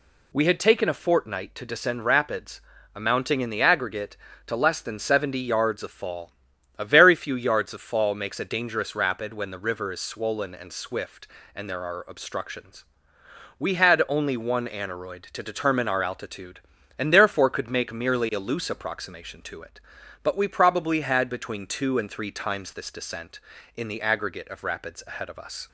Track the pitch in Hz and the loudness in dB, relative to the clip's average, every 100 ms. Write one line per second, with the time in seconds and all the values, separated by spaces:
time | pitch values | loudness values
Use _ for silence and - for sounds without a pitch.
0 | _ _ _ 131 156 165 214 165 202 - | _ _ _ 2 2 4 4 4 4 0
1 | - 170 - 95 98 - 117 113 127 120 | 2 2 2 -6 -8 -12 -8 -4 -2 -2
2 | 110 139 151 101 - - - - - 101 | 4 4 2 -6 -8 -20 -20 -20 -18 -2
3 | 110 127 131 139 120 107 143 170 120 104 | 2 2 2 0 0 2 4 4 0 -6
4 | 101 - - - - 117 151 156 - 107 | -8 -10 -20 -20 -6 2 2 2 -8 -8
5 | - 143 143 131 123 113 113 104 101 - | 2 2 2 -4 0 2 2 -2 -10 -8
6 | 95 87 85 _ _ _ _ - 104 147 | -8 -6 -10 _ _ _ _ -10 4 8
7 | 180 165 151 127 120 110 101 107 - 110 | 8 8 -2 -2 2 0 0 -10 -4 0
8 | 104 104 101 - 98 117 120 110 101 104 | 0 0 -6 -6 -6 -4 -4 -4 -4 -2
9 | 95 92 107 107 98 92 104 110 98 90 | -2 -2 -8 -6 -8 -4 -4 -4 -6 -6
10 | - 107 110 107 95 92 90 - - 113 | -10 -4 -4 -2 -6 -8 -14 -12 -6 -6
11 | 92 - - - - - 104 90 90 87 | -6 -12 -20 -20 -16 -12 -8 -6 -6 -8
12 | - 92 - 98 - - 95 - _ _ | -10 -14 -6 -6 -6 -10 -14 -20 _ _
13 | _ _ - - - _ 170 175 180 160 | _ _ -20 -20 -20 _ -2 4 6 6
14 | - 147 143 123 117 123 120 104 98 90 | 4 2 0 -2 0 -2 -2 -6 -6 -6
15 | 92 90 - - 107 101 143 127 113 95 | -10 -12 -12 -10 -10 0 2 2 2 0
16 | 92 92 101 - 90 90 _ _ _ - | 0 -4 -10 -12 -14 -16 _ _ _ -4
17 | 147 175 208 - 131 - 117 123 117 113 | 6 8 8 6 4 2 -2 -2 -2 -2
18 | 127 123 117 104 98 160 - - 90 85 | 0 0 0 -2 -2 -4 -4 -6 -6 -8
19 | - 85 85 82 - 85 80 - - - | -12 -12 -14 -14 -14 -14 -16 -20 -20 -20
20 | - - - 175 202 - 180 175 160 160 | -20 -2 -2 0 -2 6 6 6 0 -2
21 | 139 127 127 120 - 104 95 - 135 127 | 2 0 0 -4 -6 -8 -6 -2 0 0
22 | 104 - 104 - 107 98 95 - - 87 | -2 -6 -8 -6 -4 -4 -6 -12 -12 -12
23 | - 87 82 - - - - - 113 104 | -10 -10 -12 -18 -20 -20 -16 -8 -6 -2
24 | 110 110 101 92 - 95 - 82 85 82 | 0 2 0 -6 -12 -8 -6 -6 -8 -12
25 | - - 90 82 80 - - | -14 -10 -10 -10 -14 -14 -12